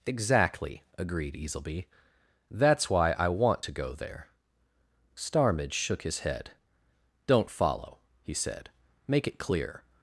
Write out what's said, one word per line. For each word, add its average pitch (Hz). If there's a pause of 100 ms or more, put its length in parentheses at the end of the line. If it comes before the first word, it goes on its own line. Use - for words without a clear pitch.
"Exactly," 107 (140)
agreed 82
Easleby. 78 (640)
"That's 139
why 85
I 87
want 98
to 80
go 65
there." - (880)
Starmidge 87
shook -
his -
head. 67 (760)
"Don't 120
follow!" - (240)
he -
said. - (360)
"Make 139
it -
clear." - (180)